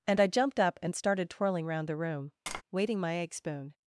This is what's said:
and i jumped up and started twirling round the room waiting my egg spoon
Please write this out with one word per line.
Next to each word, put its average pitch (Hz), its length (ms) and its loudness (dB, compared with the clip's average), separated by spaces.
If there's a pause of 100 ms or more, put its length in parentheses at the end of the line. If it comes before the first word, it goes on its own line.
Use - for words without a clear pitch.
and 196 120 4
i 202 80 6
jumped 247 320 2
up 180 220 4
and 165 140 -2
started 190 340 0
twirling 185 360 0
round 160 220 -2
the 160 80 -4
room 151 360 -4 (400)
waiting 202 280 0
my 165 160 -2
egg 170 180 -4
spoon 147 400 -8 (180)